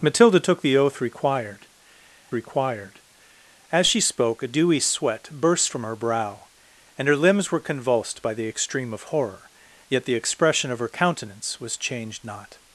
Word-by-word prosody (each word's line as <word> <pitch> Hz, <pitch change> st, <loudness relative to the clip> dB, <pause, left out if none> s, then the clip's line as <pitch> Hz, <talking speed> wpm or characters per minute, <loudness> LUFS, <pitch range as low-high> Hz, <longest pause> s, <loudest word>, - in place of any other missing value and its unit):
Matilda 185 Hz, +5 st, +7 dB
took 180 Hz, +1 st, 0 dB
the 135 Hz, -3 st, +4 dB
oath 140 Hz, 0 st, +2 dB
required 120 Hz, -4 st, -3 dB, 0.6 s
required. 120 Hz, -4 st, -5 dB, 0.7 s
As 175 Hz, +3 st, +4 dB
she 220 Hz, +5 st, +5 dB
spoke, 115 Hz, -, +1 dB
a 130 Hz, -, -4 dB
dewy 155 Hz, +3 st, +2 dB
sweat 110 Hz, -, 0 dB
burst 165 Hz, +3 st, +2 dB
from -, -, -8 dB
her 110 Hz, 0 st, -7 dB
brow, 110 Hz, -3 st, -4 dB, 0.5 s
and 135 Hz, +1 st, -2 dB
her 145 Hz, -, +6 dB
limbs 185 Hz, +4 st, +3 dB
were 165 Hz, -, 0 dB
convulsed 125 Hz, -7 st, -2 dB
by 115 Hz, -, -2 dB
the 110 Hz, 0 st, -6 dB
extreme 120 Hz, +1 st, -4 dB
of 105 Hz, -, -12 dB
horror, -, -, -5 dB, 0.4 s
yet 130 Hz, -1 st, 0 dB
the 125 Hz, -, 0 dB
expression 150 Hz, +4 st, +1 dB
of 120 Hz, -, -5 dB
her 120 Hz, -1 st, -4 dB
countenance 125 Hz, -, -3 dB
was 115 Hz, -2 st, -5 dB
changed 115 Hz, -5 st, -7 dB
not. 105 Hz, -2 st, -15 dB
130 Hz, 165 wpm, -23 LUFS, 115-155 Hz, 0.7 s, Matilda